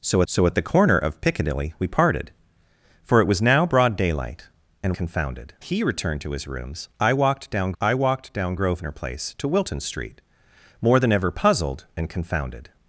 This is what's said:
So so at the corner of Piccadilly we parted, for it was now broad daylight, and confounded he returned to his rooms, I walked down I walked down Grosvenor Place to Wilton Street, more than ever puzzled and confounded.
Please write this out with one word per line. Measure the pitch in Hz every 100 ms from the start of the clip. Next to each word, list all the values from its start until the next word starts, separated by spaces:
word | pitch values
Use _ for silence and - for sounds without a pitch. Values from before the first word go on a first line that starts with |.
So | - 98
so | 87 - 90
at | 92
the |
corner | - 170 196 92
of | 78 -
Piccadilly | 165 165 76 67 76 -
we | 95
parted, | - 170 76 - _ _ _ _ _ _ _
for | - 117
it | 95
was | 95
now | 117 139
broad | 170 131 123 101
daylight, | 92 73 60 - - _ _ _
and | 98
confounded | 87 85 85 71 64 58 -
he | - 190
returned | 190 98 90 73
to | 76
his | 69 69
rooms, | 65 62 85 - _
I | 110
walked | 135 135 135 -
down | 104 95 92
I | 104
walked | 127 131 131 -
down | 104 90
Grosvenor | 90 95 82 76
Place | - - 62 - -
to | 139
Wilton | 185 190 71
Street, | - - 55 - _ _ _ _ - _
more | 113 127
than | 120
ever | 104 90
puzzled | - 208 156 76 67 - -
and | 80
confounded. | 90 85 80 65 - - _